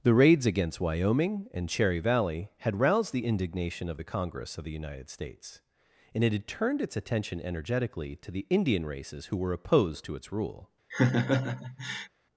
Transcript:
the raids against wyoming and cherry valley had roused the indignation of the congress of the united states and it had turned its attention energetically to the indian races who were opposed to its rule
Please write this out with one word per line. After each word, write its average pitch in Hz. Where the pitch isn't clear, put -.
the 120
raids 139
against 87
wyoming 123
and 87
cherry 92
valley 92
had 101
roused 185
the 123
indignation 90
of 78
the 80
congress 82
of 82
the 78
united 73
states -
and 117
it 113
had 104
turned 269
its -
attention 104
energetically 85
to -
the 95
indian 139
races 71
who -
were 90
opposed 87
to -
its -
rule 87